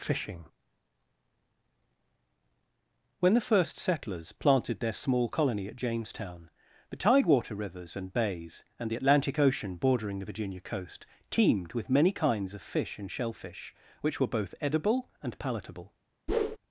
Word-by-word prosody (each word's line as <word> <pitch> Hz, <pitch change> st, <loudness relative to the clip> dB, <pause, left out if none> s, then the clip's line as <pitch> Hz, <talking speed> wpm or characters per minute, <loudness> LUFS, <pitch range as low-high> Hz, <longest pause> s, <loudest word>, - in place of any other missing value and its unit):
Fishing 85 Hz, -2 st, -3 dB, 2.7 s
When 180 Hz, +4 st, +6 dB
the 240 Hz, -, +5 dB
first 200 Hz, -6 st, +2 dB
settlers 105 Hz, -, -2 dB
planted 135 Hz, -4 st, +2 dB
their 115 Hz, -2 st, -1 dB
small 125 Hz, -2 st, +1 dB
colony 120 Hz, -11 st, 0 dB
at 105 Hz, -, -10 dB
Jamestown, 110 Hz, -8 st, -5 dB, 0.4 s
the -, -, -8 dB
tidewater 180 Hz, -, +5 dB
rivers 90 Hz, -4 st, -7 dB
and 95 Hz, -1 st, -6 dB
bays 90 Hz, -7 st, -3 dB
and 115 Hz, -, -3 dB
the 115 Hz, -, -1 dB
Atlantic 140 Hz, +3 st, +4 dB
Ocean 130 Hz, -10 st, +2 dB
bordering 105 Hz, -1 st, +1 dB
the 95 Hz, -, -6 dB
Virginia 100 Hz, -3 st, -6 dB
coast 95 Hz, -5 st, -8 dB, 0.2 s
teemed 90 Hz, -4 st, +3 dB
with 120 Hz, +1 st, -4 dB
many 150 Hz, +8 st, +6 dB
kinds 110 Hz, -, 0 dB
of 100 Hz, -, -10 dB
fish -, -, -3 dB
and 100 Hz, -3 st, -8 dB
shellfish 115 Hz, -2 st, -6 dB, 0.3 s
which 150 Hz, -2 st, -1 dB
were 130 Hz, -, +4 dB
both 105 Hz, -6 st, -3 dB
edible 205 Hz, -, +1 dB
and -, -, -6 dB
palatable. -, -, -6 dB
115 Hz, 135 wpm, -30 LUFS, 95-140 Hz, 2.7 s, When